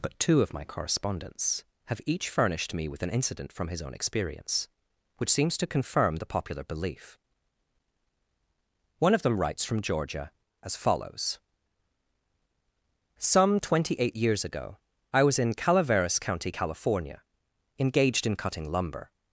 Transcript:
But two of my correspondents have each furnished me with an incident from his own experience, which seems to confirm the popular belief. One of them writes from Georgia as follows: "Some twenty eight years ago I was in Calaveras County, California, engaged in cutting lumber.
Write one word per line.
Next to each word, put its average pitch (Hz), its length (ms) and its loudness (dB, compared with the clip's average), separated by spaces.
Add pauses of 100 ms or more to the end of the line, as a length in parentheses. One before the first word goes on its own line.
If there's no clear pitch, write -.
But - 180 -8
two 156 220 4
of - 120 0
my 73 100 -8
correspondents - 1000 -4 (220)
have - 200 -6
each 170 240 -2
furnished 92 440 0
me 80 140 -2
with 73 160 -6
an 90 60 -2
incident 117 420 -4
from 90 160 -6
his 82 140 -6
own 67 120 -8
experience, - 720 -4 (500)
which 120 120 -2
seems 156 280 2
to 175 100 -4
confirm 120 500 0
the - 80 -6
popular 76 380 -6
belief. 80 560 -6 (1800)
One 180 160 4
of 220 80 2
them 117 180 2
writes 78 260 0
from 110 160 -2
Georgia 76 500 -4 (320)
as - 120 -4
follows: - 640 -2 (1800)
"Some 196 400 6
twenty 165 400 0
eight 123 160 0
years 110 280 2
ago 82 360 -8 (340)
I 131 80 6
was 139 160 6
in 117 160 2
Calaveras 123 640 2
County, 90 340 -2
California, 85 720 -2 (540)
engaged 135 480 2
in 107 120 0
cutting 80 340 -6
lumber. 87 400 -4 (220)